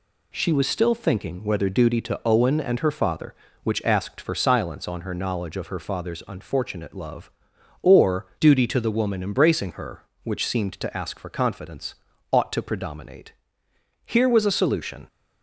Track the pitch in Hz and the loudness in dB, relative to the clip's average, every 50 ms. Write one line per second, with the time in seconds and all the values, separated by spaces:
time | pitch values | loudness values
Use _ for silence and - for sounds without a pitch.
0 | _ _ _ _ _ _ - - - 165 160 139 135 - - - 226 240 233 - | _ _ _ _ _ _ -8 -4 0 0 2 2 2 0 0 2 2 2 2 0
1 | - 170 127 101 - 85 85 90 104 104 107 98 101 98 95 127 120 117 117 117 | 0 0 0 0 -2 -6 -8 -6 -2 -2 0 2 0 2 4 4 4 4 2 0
2 | 107 - - - _ 113 110 113 120 127 147 156 - - 117 113 - 156 - - | -2 -4 -6 -2 _ 2 4 4 4 4 2 0 -2 -2 -4 -2 -2 -2 0 0
3 | 113 92 80 - - - - _ - _ _ _ _ 110 110 - - 117 107 101 | 0 0 0 -4 -8 -14 -14 _ -20 _ _ _ _ -4 -2 -2 0 2 0 0
4 | - - _ - - - - - - 131 127 120 95 85 76 76 - 87 87 87 | 0 -4 _ -12 -8 -6 -4 -2 2 2 2 2 0 -2 -6 -8 -8 -8 -8 -6
5 | 87 92 90 87 95 95 92 87 87 85 85 98 87 - 98 87 - - 98 90 | -6 -6 -6 -4 -4 -4 -4 -4 -6 -6 -6 -8 -6 -6 -8 -8 -6 -4 -6 -4
6 | 85 87 85 - - - 101 92 - - - 135 120 - - 87 76 - - 98 | -4 -6 -8 -10 -10 -12 -12 -12 -8 -2 -2 -2 -2 -2 -8 -10 -12 -10 -10 -10
7 | 82 78 78 - - - _ _ _ _ _ _ _ _ _ _ - 180 196 175 | -10 -10 -10 -12 -14 -18 _ _ _ _ _ _ _ _ _ _ 6 8 8 8
8 | 110 95 90 92 - _ _ _ 160 156 143 127 123 117 - 131 107 113 104 110 | 8 6 2 -2 -4 _ _ _ 6 6 6 6 4 2 0 0 0 0 0 0
9 | 107 101 98 92 92 95 98 127 151 170 160 - 101 90 - - 78 65 - - | 0 0 -2 -4 -4 -4 2 4 4 4 4 0 -4 -6 -6 -8 -10 -10 -10 -14
10 | _ _ _ _ _ 113 107 - - - - 117 104 98 - _ - 110 - 95 | _ _ _ _ _ -6 -4 -4 -4 -4 -2 -2 -2 -2 -4 _ -8 -6 -4 -6
11 | 87 - - - - - - - 127 117 - - 82 - 80 71 - - - _ | -8 -8 -10 -14 -14 -12 -4 -2 -2 -2 -2 -4 -12 -12 -12 -12 -12 -14 -16 _
12 | _ _ _ _ _ _ - 127 - - - 123 107 - 113 92 92 82 73 76 | _ _ _ _ _ _ 2 2 2 0 -4 -6 -4 -4 -6 -4 -4 -8 -8 -10
13 | 69 - 67 - - - _ _ _ _ _ _ _ _ _ _ _ _ _ _ | -12 -14 -16 -18 -18 -20 _ _ _ _ _ _ _ _ _ _ _ _ _ _
14 | _ - - 233 254 254 240 226 208 202 - - 190 147 107 85 - - - 69 | _ -2 2 2 4 4 4 4 4 2 0 0 0 0 0 -2 -4 -10 -12 -14
15 | - _ _ _ _ _ _ _ | -16 _ _ _ _ _ _ _